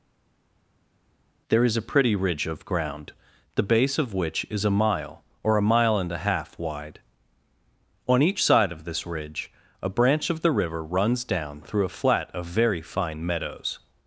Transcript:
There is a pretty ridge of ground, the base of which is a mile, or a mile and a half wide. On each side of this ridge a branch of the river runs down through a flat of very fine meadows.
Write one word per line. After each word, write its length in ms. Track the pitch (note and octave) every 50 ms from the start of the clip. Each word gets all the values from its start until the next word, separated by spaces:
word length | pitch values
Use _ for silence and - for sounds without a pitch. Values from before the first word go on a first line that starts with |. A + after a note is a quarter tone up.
| _ _ _ _ _ _ _ _ _ _ _ _ _ _ _ _ _ _ _ _ _ _ _ _ _ _ _ _ _ _
There 160 | A2+ A2+ B2
is 120 | A#2+ A2
a 140 | A#2 - -
pretty 240 | - C#3+ C3 A#2+ G#2
ridge 320 | F#2+ F#2+ F#2 E2+ D2+ -
of 180 | F2 D#2+ D2+ -
ground, 480 | - F#2+ E2+ D#2 D2+ C#2+ D2+ D2 - - _ _ _ _ _ _ _ _
the 160 | - G#2+ F#2+
base 300 | A#2 A2+ C3 C#3 - -
of 160 | C#3+ A#2 G2+
which 320 | F#2+ F2 D#2+ - - - _
is 160 | G#2+ G2+ G2
a 60 | G#2
mile, 520 | G2+ G2+ A2 A2 G2 D#2+ C#2+ D2 D2 - _ _ _ _ -
or 140 | A2 A2
a 100 | G#2 G#2
mile 320 | G#2+ A2+ A#2 A#2 A2+ A2 G2+
and 120 | F2+ E2+
a 60 | F2
half 400 | D#2+ - G#2 F#2+ D#2+ D#2 - -
wide. 440 | - E2+ D#2 D2+ D2 D2 D#2 D#2+ - _ _ _ _ _ _ _ _ _ _ _ _ _ _ _ _ _ _ _ _ _
On 160 | - B2+ B2 C#3+
each 200 | F#3 G3 -
side 300 | - - C#3 A#2 G#2 F2
of 140 | E2+ D#2+ D#2+
this 200 | E2+ D#2+ - -
ridge 460 | F2 E2+ D#2+ D2+ D2+ D#2 - - - _ _ _ _ _ _
a 60 | - G2
branch 420 | - - A#2+ B2+ D3 D#3 - -
of 100 | E3 D#3+
the 120 | - E3
river 320 | C#3 G#2+ F2+ E2 D#2+ E2 D#2+
runs 400 | D#2 F2 F#2 G2+ A2 B2 A#2+ -
down 360 | - G2+ E2+ D2+ D2 D2 D2
through 240 | - - - G#2 F#2+
a 120 | F2+ -
flat 340 | - - C3 A#2+ F2+ D#2 -
of 140 | - F2+ F2
very 340 | E2+ E2+ G#2+ A#2 A2+ G2 E2
fine 460 | D#2 - - F#2 F2+ D#2+ D#2 D#2 E2
meadows. 540 | F2 F2 E2 D#2 D2+ C#2 - - - - - _ _ _ _ _